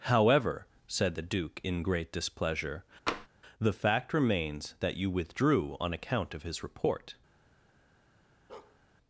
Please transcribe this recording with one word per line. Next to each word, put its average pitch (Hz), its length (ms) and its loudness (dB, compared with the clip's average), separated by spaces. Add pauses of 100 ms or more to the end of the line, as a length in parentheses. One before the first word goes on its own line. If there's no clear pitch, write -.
"However," 117 600 4 (220)
said 87 300 0
the 80 60 -4
duke, 85 400 -4
in 87 220 -2
great 85 300 -2
displeasure, 80 720 -4 (760)
"the 110 160 4
fact 110 400 0
remains 85 640 0
that - 180 -2
you 95 140 0
withdrew 90 680 0
on 87 140 -2
account 90 400 -4
of 78 120 -10
his 82 180 -6
report." - 540 -4 (1900)